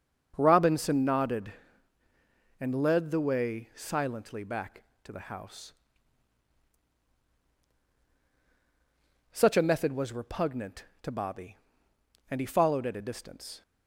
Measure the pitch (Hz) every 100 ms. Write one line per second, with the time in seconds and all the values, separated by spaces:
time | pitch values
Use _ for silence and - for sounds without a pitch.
0 | _ _ _ - 147 175 165 156 - 143
1 | 135 135 131 117 104 - - _ _ _
2 | _ _ _ _ _ _ 127 131 147 165
3 | 160 160 143 131 120 113 113 - - 156
4 | 139 117 - 110 101 113 95 - _ _
5 | - 98 - 98 101 - - _ _ _
6 | _ _ _ _ _ _ _ _ _ _
7 | _ _ _ _ _ _ _ _ _ _
8 | _ _ _ _ _ _ _ _ _ _
9 | _ _ _ - 220 185 165 160 156 135
10 | 131 120 113 - 160 127 101 - - _
11 | - 113 98 95 92 - _ _ _ _
12 | _ _ _ 131 127 185 160 143 120 104
13 | 104 110 - - - - _ _